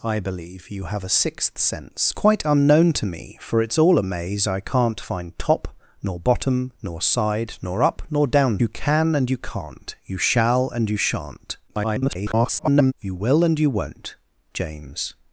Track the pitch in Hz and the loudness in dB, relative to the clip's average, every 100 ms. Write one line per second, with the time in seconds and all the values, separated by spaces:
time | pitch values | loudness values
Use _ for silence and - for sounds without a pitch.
0 | 113 107 95 90 85 92 - 101 90 101 | -2 -2 -2 -6 -8 -14 -8 -6 -4 -4
1 | 92 - - - - - - 80 73 - | -2 0 0 -2 -8 -4 -4 -4 -10 -6
2 | - - 208 214 156 147 143 151 170 151 | -4 2 2 4 2 4 6 6 6 2
3 | 101 85 - - - 117 113 - 165 156 | -2 -6 -12 -16 -2 0 2 2 4 4
4 | 95 87 87 101 104 95 - 127 120 110 | 2 -4 -4 -2 -2 -2 -2 0 0 -2
5 | - 95 87 - - 160 - - _ _ | -6 -6 -6 -6 0 0 -2 -10 _ _
6 | - 87 123 120 135 127 127 _ 98 82 | -6 -2 0 2 2 0 -2 _ -10 -4
7 | - - 107 107 113 - 92 95 151 - | -2 0 0 -2 -4 -6 -4 0 0 0
8 | - 147 143 143 135 101 117 - - 151 | -4 0 2 4 2 2 0 0 0 2
9 | 160 151 127 127 - 101 76 65 - - | 2 0 0 -2 -4 -6 -8 -12 -16 -18
10 | - 92 - 120 117 123 131 117 107 107 | -8 -4 0 2 4 2 0 0 0 0
11 | - 95 73 - - - _ 107 107 110 | -2 -4 -6 -14 -14 -14 _ -4 -2 0
12 | 131 90 104 110 113 - - 143 131 - | -2 -2 -2 0 0 0 2 4 4 0
13 | 98 92 107 151 170 156 151 107 73 - | -6 -2 2 4 4 2 2 0 -4 -8
14 | - - _ _ _ - 82 76 71 76 | -16 -16 _ _ _ -8 -8 -8 -12 -10
15 | - - _ | -10 -12 _